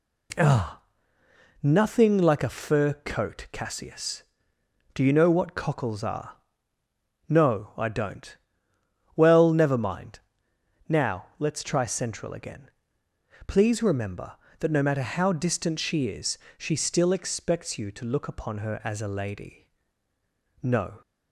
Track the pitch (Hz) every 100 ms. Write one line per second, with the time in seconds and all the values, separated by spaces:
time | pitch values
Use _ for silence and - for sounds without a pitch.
0 | _ _ _ - 151 123 85 - _ _
1 | _ _ _ _ _ _ 143 165 214 -
2 | 220 202 170 147 127 - - 151 147 -
3 | - - 98 - - - 113 - - -
4 | - - _ _ _ _ _ _ _ -
5 | 131 147 175 170 180 - - - 120 104
6 | 107 - - - _ _ _ _ _ _
7 | _ _ _ 151 147 101 101 - 113 107
8 | 101 120 - - _ _ _ _ _ _
9 | _ - 160 165 165 160 156 127 104 87
10 | 107 - _ _ _ _ _ _ - 156
11 | 123 98 - _ 147 - - 143 127 -
12 | 120 107 110 - - - - _ _ _
13 | _ _ _ - - 190 220 220 226 135
14 | 104 90 - - _ _ 160 147 143 139
15 | 123 - 185 165 175 - 170 160 - 160
16 | 120 92 - - - _ - 151 - -
17 | 175 185 - - - 170 - - 101 -
18 | 117 139 - - - 107 110 110 117 104
19 | 104 98 101 101 85 - _ _ _ _
20 | _ _ _ _ _ _ 127 120 90 101
21 | _ _ _